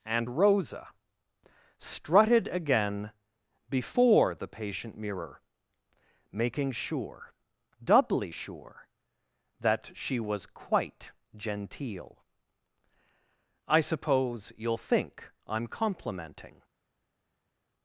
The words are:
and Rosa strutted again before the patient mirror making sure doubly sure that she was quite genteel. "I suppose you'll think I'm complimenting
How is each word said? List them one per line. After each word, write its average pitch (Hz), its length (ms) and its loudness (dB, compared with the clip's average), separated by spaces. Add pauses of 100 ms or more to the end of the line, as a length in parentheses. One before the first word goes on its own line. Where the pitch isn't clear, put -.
and 117 240 0
Rosa 175 600 2 (880)
strutted 214 720 4
again 107 640 0 (560)
before 135 680 4
the 95 120 -8
patient 104 500 -8
mirror 95 440 -6 (920)
making 120 400 -2
sure 113 640 -8 (500)
doubly 147 500 4
sure - 580 -12 (720)
that 110 340 0
she - 260 -4
was 104 260 -4
quite - 680 -4 (220)
genteel. 104 920 -8 (1400)
"I 156 120 4
suppose 131 760 -2
you'll 113 260 -2
think - 480 -2 (160)
I'm 110 180 -2
complimenting 101 960 -6 (1200)